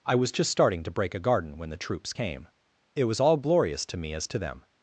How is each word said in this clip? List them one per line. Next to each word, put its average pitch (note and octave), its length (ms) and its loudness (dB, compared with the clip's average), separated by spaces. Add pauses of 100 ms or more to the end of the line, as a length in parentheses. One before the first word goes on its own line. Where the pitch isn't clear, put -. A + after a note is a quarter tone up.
I C3+ 100 2
was B2 160 4
just - 180 0
starting G2+ 340 4
to - 80 -6
break F#2+ 220 -2
a G2 60 -6
garden F2+ 380 0
when E2 120 -8
the D#2 80 -8
troops - 360 -6
came." E2 380 -6 (460)
It C3+ 100 2
was A2+ 140 0
all D3+ 180 6
glorious C3+ 500 2
to - 100 -8
me D#2+ 160 -6
as D#2 160 -6
to A#2 100 -4
them. C#2 260 -8 (180)